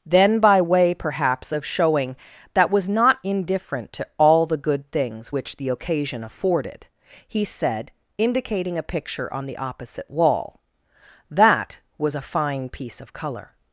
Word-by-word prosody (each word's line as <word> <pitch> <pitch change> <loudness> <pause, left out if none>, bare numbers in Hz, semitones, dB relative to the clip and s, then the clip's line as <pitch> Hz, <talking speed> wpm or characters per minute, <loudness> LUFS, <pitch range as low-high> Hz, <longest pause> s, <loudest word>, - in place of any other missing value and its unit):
Then, 195 +6 +5
by 205 -3 +7
way, 175 0 +4
perhaps, 145 -6 -2
of 150 -4 -3
showing 150 -7 +1 0.4
that 185 -1 +4
was 200 -2 +2
not 230 +5 +5
indifferent 190 - -4
to - - -4
all 160 +2 +6
the 160 -1 -2
good 140 -1 -3
things 115 -1 -4
which 140 -2 -3
the 135 -2 -6
occasion 140 -2 -3
afforded, 170 - -3 0.4
he 215 -2 -2
said, 110 - +1 0.3
indicating 215 -6 -1
a 160 - -3
picture 160 -1 -6
on 135 0 -6
the 135 - -9
opposite 125 -3 -6
wall: 155 0 0 0.7
"That - - +4 0.2
was 150 -1 -1
a 145 - -4
fine 135 -2 -3
piece 125 -3 -3
of - - -18
color." - - -9
155 Hz, 155 wpm, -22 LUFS, 135-185 Hz, 0.7 s, by